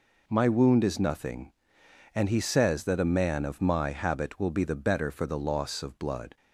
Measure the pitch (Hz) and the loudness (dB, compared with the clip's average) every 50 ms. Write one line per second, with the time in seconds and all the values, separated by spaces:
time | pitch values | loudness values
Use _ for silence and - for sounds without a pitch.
0 | _ _ _ _ _ _ 110 107 120 123 110 113 127 127 127 117 110 98 87 - | _ _ _ _ _ _ 0 2 4 4 4 6 6 6 6 6 4 2 0 0
1 | 95 82 76 - - 65 60 62 67 - _ _ _ _ _ _ _ - - - | -2 -2 -2 -4 -8 -8 -8 -10 -14 -16 _ _ _ _ _ _ _ -20 -20 -20
2 | - - _ 110 107 98 117 113 104 - - 139 120 95 80 - - 95 92 87 | -20 -8 _ -2 0 0 0 -2 -2 2 2 4 4 4 2 0 -2 -2 0 2
3 | 90 85 87 92 92 87 76 73 71 71 73 - 95 92 87 82 76 71 71 73 | 2 2 2 2 2 2 0 -2 -4 -4 -4 -2 0 0 0 0 0 -4 -4 -4
4 | - 87 78 67 73 71 - - 101 90 78 95 90 78 78 71 71 104 98 78 | -4 -4 -2 -2 -4 -8 -6 -6 -6 -2 -2 -2 -2 -2 -4 -4 -2 -2 -2 0
5 | 78 71 - - 82 71 78 73 71 76 73 73 73 - - - 78 67 - _ | -2 -6 -4 -6 -6 -4 -4 -4 -2 -2 -2 -2 -4 -6 -8 -10 -10 -12 -10 _
6 | 78 73 67 62 58 - - _ _ _ | -8 -6 -6 -8 -10 -16 -20 _ _ _